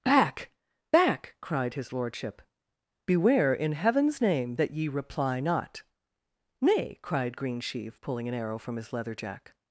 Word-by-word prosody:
"Back! - - +4 0.4
back!" 355 +3 +4
cried 130 -7 -2
his 130 -4 -7
lordship. 125 -2 -5 0.6
"Beware, 180 - +5
in 155 +2 -1
Heaven's 270 - +2
name, 130 - +2
that 150 +3 0
ye 155 +1 -2
reply 140 -2 -2
not." 170 - -2 0.8
"Nay," 380 +10 +3
cried 130 -6 -2
Greensheve, 120 -3 -6
pulling 120 -3 -5
an 120 - -4
arrow 110 -2 -4
from 120 +1 -8
his 115 +1 -9
leather 115 -2 -5
jack. - - -10
135 Hz, 140 wpm, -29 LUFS, 120-175 Hz, 0.8 s, Beware